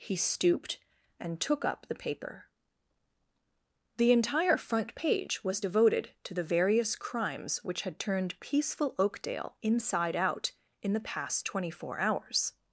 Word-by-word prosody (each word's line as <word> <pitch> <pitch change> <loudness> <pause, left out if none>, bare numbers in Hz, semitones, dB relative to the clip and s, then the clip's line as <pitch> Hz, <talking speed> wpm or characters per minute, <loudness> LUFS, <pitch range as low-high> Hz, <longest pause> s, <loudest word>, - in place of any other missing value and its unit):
He 195 - -3
stooped 345 - +3 0.4
and 165 -1 -6
took 295 - 0
up - - -2
the - - -3
paper. - - -8 1.5
The 235 +1 +6
entire 290 +9 +4
front 225 -2 -3
page 320 - -1
was 190 +1 -1
devoted 215 +3 +3
to - - -9
the 180 - -1
various 195 +7 +3
crimes 230 -3 -3
which 180 -2 -3
had 185 -4 -8
turned 185 -3 -2
peaceful 295 -1 0
Oakdale 205 - -2
inside 220 -7 +2
out 185 +1 0 0.3
in 200 -1 -1
the 220 - 0
past - - 0
twenty 190 -4 -3
four 175 - -9
hours. - - +1
210 Hz, 140 wpm, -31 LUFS, 185-240 Hz, 1.5 s, The